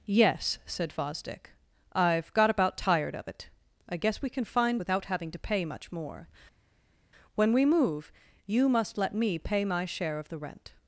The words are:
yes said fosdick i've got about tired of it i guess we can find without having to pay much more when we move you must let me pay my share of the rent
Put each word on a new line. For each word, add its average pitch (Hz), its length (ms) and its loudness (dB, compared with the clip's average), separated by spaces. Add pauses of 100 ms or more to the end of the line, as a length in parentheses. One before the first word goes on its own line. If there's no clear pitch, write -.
yes 202 600 2
said - 260 -6
fosdick - 600 -8 (420)
i've 170 400 0
got 220 160 6
about 190 280 0
tired 151 380 0
of - 120 -8
it - 220 -14 (400)
i 180 80 -4
guess 208 240 -2
we 269 80 -4
can 247 160 -4
find 240 360 0
without 190 300 -2
having 165 240 -4
to 160 80 -12
pay 196 260 -2
much - 260 -10
more 160 380 -10 (1040)
when 214 180 4
we 262 120 4
move 262 480 2 (340)
you 240 220 2
must 233 300 0
let 196 160 -2
me 208 240 0
pay 202 260 0
my 185 220 -2
share 160 320 -4
of 156 100 -10
the 160 100 -8
rent - 360 -14 (140)